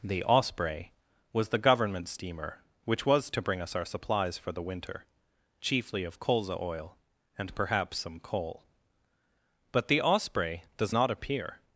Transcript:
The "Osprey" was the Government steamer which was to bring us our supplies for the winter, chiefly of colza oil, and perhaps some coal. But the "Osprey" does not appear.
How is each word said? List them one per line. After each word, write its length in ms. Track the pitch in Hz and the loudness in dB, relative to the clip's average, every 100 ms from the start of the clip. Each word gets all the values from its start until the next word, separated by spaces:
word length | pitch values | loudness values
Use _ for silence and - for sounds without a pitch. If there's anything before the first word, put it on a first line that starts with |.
The 200 | 95 95 | -2 -2
"Osprey" 680 | - 127 - - 82 78 98 _ _ _ _ | 4 4 4 -2 -4 -4 -10 _ _ _ _
was 180 | 113 110 | -2 0
the 80 | 113 | 4
Government 500 | 135 123 107 95 87 | 6 6 4 0 -6
steamer 540 | - 90 82 78 - _ _ | -8 -8 -6 -8 -10 _ _
which 200 | - 113 | -2 0
was 240 | 143 143 - | 4 2 2
to 120 | - | -4
bring 200 | 98 92 | -2 -2
us 140 | 85 | -2
our 100 | 90 | -2
supplies 520 | 87 - - 104 92 - | -4 -6 0 2 2 -2
for 140 | - | -6
the 100 | 85 | -6
winter, 440 | 87 90 - - - _ _ _ _ _ | -4 -6 -8 -12 -14 _ _ _ _ _
chiefly 420 | - 131 - 104 | 0 0 0 -4
of 160 | 87 - | -4 -2
colza 400 | - 120 95 90 | 2 2 2 -2
oil, 380 | 87 82 76 - _ _ _ - | -2 -4 -8 -16 _ _ _ -8
and 160 | 98 | -8
perhaps 440 | - 101 104 90 - | -4 0 0 0 -6
some 200 | 85 82 | -8 -12
coal. 440 | - 104 82 - _ _ _ _ _ _ _ _ _ _ _ | -6 -4 -4 -10 _ _ _ _ _ _ _ _ _ _ _
But 160 | 123 - | -2 2
the 140 | 147 | 2
"Osprey" 600 | 151 208 - - 82 82 - - | 4 2 2 -2 -2 -4 -12 -4
does 160 | 104 | 0
not 200 | 113 131 | 2 2
appear. 500 | 110 - 135 80 - _ | 0 -4 -4 -6 -12 _